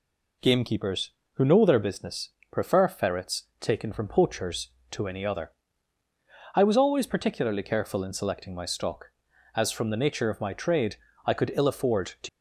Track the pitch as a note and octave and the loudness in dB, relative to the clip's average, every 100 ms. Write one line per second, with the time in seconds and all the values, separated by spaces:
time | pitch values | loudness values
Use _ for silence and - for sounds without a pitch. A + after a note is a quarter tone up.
0 | _ _ _ _ C3 B2+ A#2 G#2+ G2+ F2+ | _ _ _ _ 2 2 2 -2 -2 -4
1 | - _ _ - C3+ F#3+ G#3 B2+ G2+ - | -8 _ _ 0 6 8 8 6 2 -6
2 | F2+ - - _ _ - - F3 F#3 - | -10 -10 -12 _ _ -6 2 4 4 0
3 | G2+ F2+ - - _ _ - A2 A2+ G2 | -2 -2 -6 -10 _ _ -2 -2 -2 -6
4 | G#2+ - F3 - F#2 E2 - _ _ - | 0 2 2 0 -6 -6 -10 _ _ -6
5 | G2+ F#2 G2+ F#2 D#2 _ _ _ _ _ | -6 -4 -4 -4 -8 _ _ _ _ _
6 | _ _ _ - - - G3+ G#3+ C#4 C#4+ | _ _ _ -20 -4 4 4 6 4 2
7 | - F#3 A3+ - B2 G2+ G2 A2 G2 G2+ | -2 -2 -2 -2 -2 -2 -2 -2 -2 -4
8 | F#2+ G2+ G2+ F2+ - F2+ F2 - F#2 - | -4 -4 -4 -4 -8 -10 -6 -4 -4 -6
9 | - _ _ _ _ - A2 - A2+ G#2+ | -18 _ _ _ _ -2 -2 -2 -4 0
10 | C#3+ - A2+ G2 G#2 F#2 - E3+ G#2+ - | -2 0 -4 -2 -6 -4 -2 0 0 -4
11 | _ _ - - B2 - C#3 - C3 G#2+ | _ _ -4 0 0 2 0 0 0 0
12 | F2 - - _ | -2 -10 -18 _